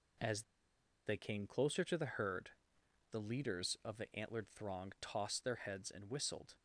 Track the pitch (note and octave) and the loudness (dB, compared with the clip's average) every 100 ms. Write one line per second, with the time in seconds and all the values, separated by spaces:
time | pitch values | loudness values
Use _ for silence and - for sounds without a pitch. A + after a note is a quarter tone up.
0 | _ - A#2 G#2+ - _ _ _ _ _ | _ 0 2 2 -2 _ _ _ _ _
1 | - G#2 - G#2 G2+ - D3 - F3 E3+ | -2 0 0 -2 0 4 4 4 2 2
2 | C#3 - G2+ F2+ - - _ _ _ _ | 2 2 0 0 -4 -16 _ _ _ _
3 | _ A2+ G#2 B2 C3 F2+ F#2 - A#2 G#2+ | _ -2 0 0 2 2 0 0 -4 -4
4 | G#2+ - G#2+ A2+ G2+ - G#2 F#2 F#2+ - | -4 -2 -2 -2 -4 -6 -2 -2 -4 -8
5 | - G#2+ G2+ - C3 A#2 - F#2+ - - | -2 0 0 0 0 0 -2 -4 -4 -8
6 | G2+ C#3 - D#2 - - | -6 0 0 -2 -8 -16